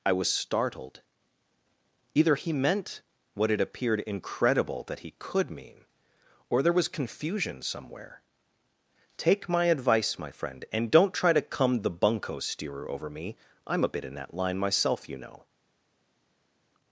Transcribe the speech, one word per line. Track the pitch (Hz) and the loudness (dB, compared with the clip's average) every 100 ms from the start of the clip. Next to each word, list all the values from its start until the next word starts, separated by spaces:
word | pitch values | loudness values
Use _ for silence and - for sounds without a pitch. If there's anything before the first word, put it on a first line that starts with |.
I | 98 | 2
was | 92 90 | 0 0
startled. | - - 110 123 - 65 - _ _ _ _ _ _ _ _ _ _ _ | -4 -2 -2 -2 -6 -14 -18 _ _ _ _ _ _ _ _ _ _ _
Either | 143 160 | 2 2
he | 143 165 | 2 0
meant | 147 139 202 - - _ _ _ | 0 0 0 -4 -14 _ _ _
what | - 107 | -2 0
it | 104 | 2
appeared | 98 - 120 107 | 0 -2 0 0
incredible | 107 101 - - 123 135 76 64 | -2 -6 -6 2 2 2 0 -6
that | - 76 | -8 -10
he | 82 _ | -10 _
could | - 190 156 | -4 -2 -2
mean, | 80 - - _ _ _ _ _ _ _ | -6 -14 -20 _ _ _ _ _ _ _
or | 123 | 2
there | 151 | 4
was | 175 156 | 2 0
confusion | - 123 - 156 202 98 67 | -4 -6 -4 -6 -4 -6 -6
somewhere. | - - - - 104 - _ _ _ _ _ _ _ _ _ - | -8 -10 -12 -14 -16 -20 _ _ _ _ _ _ _ _ _ 0
'Take | 160 196 - | 2 2 2
my | 175 175 | 2 4
advice, | 151 123 113 107 - | 4 4 4 2 -6
my | 76 | -8
friend, | - 69 65 - | -6 -8 -8 -6
and | 110 117 | -2 6
don't | 156 190 | 6 6
try | - 180 | 2 2
to | 151 | 2
come | - - 127 123 | 0 2 2 4
the | 98 | 0
bunco | 85 107 113 - 73 | 2 2 2 -2 -6
steerer | - - 76 69 - | -6 -6 -8 -6 -6
over | 71 76 | -6 -6
me, | 76 87 - _ _ - | -6 -8 -10 _ _ -6
I'm | 175 | 0
a | 113 | 0
bit | 76 67 | -2 -6
in | |
that | 69 69 | -10 -10
line | 87 92 95 | -4 -2 0
myself, | 98 - 131 127 - | 0 0 0 -2 -6
you | - | -12
know. | 117 107 _ _ _ _ _ _ _ _ _ _ _ _ _ _ _ | -12 -18 _ _ _ _ _ _ _ _ _ _ _ _ _ _ _